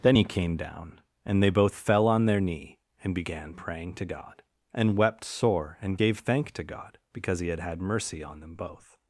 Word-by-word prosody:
Then 130 0 +8
he 110 - +8
came 85 -5 -2
down, - - -11 0.2
and 100 -1 +3
they 100 - +7
both 100 +1 +4
fell 105 0 +4
on 115 0 +5
their 105 -2 +3
knee 85 -6 -5 0.2
and 95 -2 -3
began 80 -3 -6
praying 85 0 -9
to - - -6
God, - - -12 0.3
and 110 -3 +2
wept 110 +1 +3
sore 80 +3 0
and 95 -2 -4
gave 110 +1 +2
thank 130 +6 0
to - - -8
God - - -14 0.2
because 90 -2 -3
He 85 - -4
had 85 -1 -3
had 85 0 -7
mercy 100 -5 -3
on 75 0 -14
them 80 +2 -17
both. - - -13
95 Hz, 210 wpm, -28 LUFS, 85-110 Hz, 0.3 s, Then